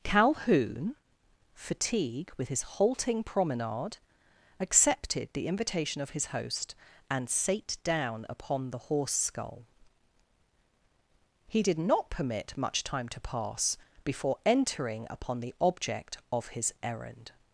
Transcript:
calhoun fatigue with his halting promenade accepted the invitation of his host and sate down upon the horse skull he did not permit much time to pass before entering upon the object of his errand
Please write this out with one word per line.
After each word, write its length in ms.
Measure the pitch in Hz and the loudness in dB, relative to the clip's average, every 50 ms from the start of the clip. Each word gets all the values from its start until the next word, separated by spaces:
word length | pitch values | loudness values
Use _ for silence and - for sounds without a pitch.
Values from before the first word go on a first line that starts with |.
| _ | _
calhoun 920 | - 190 208 214 269 311 - - 240 202 143 117 98 - - 147 220 294 _ _ _ _ _ _ _ _ _ _ _ _ | 4 6 8 8 6 4 2 4 6 6 6 6 2 -4 -4 -4 -4 -6 _ _ _ _ _ _ _ _ _ _ _ _
fatigue 760 | - - - - _ - - 240 220 160 120 117 131 180 - - | -18 -6 -6 -4 _ -2 0 2 0 0 0 -2 -6 -8 -8 -6
with 120 | - 131 | -6 -4
his 140 | - 139 - | -2 -2 -4
halting 640 | - - - - 196 233 262 - - 262 233 220 226 | -4 -6 2 4 4 4 4 2 0 0 0 0 -2
promenade 760 | - - 196 185 160 127 120 117 113 110 117 143 220 - - _ _ _ _ _ _ _ _ _ _ _ _ | 0 2 2 2 2 2 0 -2 -2 -2 -4 -4 -6 -8 -12 _ _ _ _ _ _ _ _ _ _ _ _
accepted 680 | 190 - - - - 294 - - - - - - - - - | -4 6 6 8 8 8 4 2 -2 -6 -4 -4 -4 -4 -6
the 140 | 143 - | -4 -2
invitation 540 | 147 180 202 226 - - 170 151 - - 147 | -2 -2 -2 -2 -2 0 -2 -2 -2 -4 -4
of 100 | 139 - | -6 -4
his 140 | - 151 - | -4 -4 -4
host 500 | - - 117 117 120 - - - - - - - - - - _ _ | -2 -4 -6 -4 -4 -6 -6 -8 -10 -12 -20 -20 -20 -20 -20 _ _
and 200 | 135 131 123 120 | -2 -2 -2 -2
sate 480 | - - - - 190 214 - - - - _ | -2 0 2 0 0 0 -2 -8 -10 -4 _
down 420 | 165 165 160 139 120 113 110 110 - | 0 0 2 0 -2 -4 -6 -8 -10
upon 400 | - - - - 147 131 131 127 | -10 -12 -4 -2 -2 -2 -2 -4
the 80 | 123 | -6
horse 360 | 120 - - 151 147 139 - - | -8 -4 -2 0 0 0 0 0
skull 520 | - - - - 117 113 113 113 - 113 _ _ _ - - _ _ _ _ _ _ _ _ _ _ _ _ _ _ _ _ _ _ _ _ _ _ _ _ _ _ _ _ _ _ _ | -2 -2 -2 -4 -6 -8 -8 -10 -14 -18 _ _ _ -20 -20 _ _ _ _ _ _ _ _ _ _ _ _ _ _ _ _ _ _ _ _ _ _ _ _ _ _ _ _ _ _ _
he 140 | - - 220 | 0 0 2
did 160 | 208 196 170 | 4 4 2
not 320 | 156 160 202 302 440 - - | 2 4 4 4 2 2 -4
permit 440 | - - 147 123 110 101 - - - | -4 -2 -2 -2 -2 -4 -6 -6 -4
much 280 | 139 131 - - - - | -4 -4 -2 -2 -4 -4
time 240 | - - 135 120 117 | -2 -4 -4 -4 -6
to 100 | - 117 | -10 -10
pass 560 | - - - 120 107 104 110 - - - - - - _ _ - _ | -8 -6 -4 -4 -4 -4 -4 -2 -2 -2 -2 -4 -10 _ _ -6 _
before 340 | - 131 - - 139 135 - _ | -4 -4 0 0 -2 -2 2 _
entering 600 | 196 240 269 262 - - - 139 113 110 110 117 - | 4 4 6 4 2 -2 -4 -4 -4 -4 -6 -8 -10
upon 300 | - - - - 123 120 | -10 -8 -6 -6 -4 -4
the 140 | 117 123 - _ | -6 -8 -2 _
object 580 | 165 180 180 - - - 110 107 - - - - _ _ | 2 2 2 2 -4 -4 -4 -6 -8 -12 -16 -16 _ _
of 160 | - 120 - | -4 -4 -4
his 260 | - - 120 117 - - _ | -4 -6 -4 -4 -4 -4 _
errand 500 | - 117 117 113 120 120 117 113 113 - - _ _ _ | -6 -6 -6 -6 -10 -12 -14 -16 -18 -20 -20 _ _ _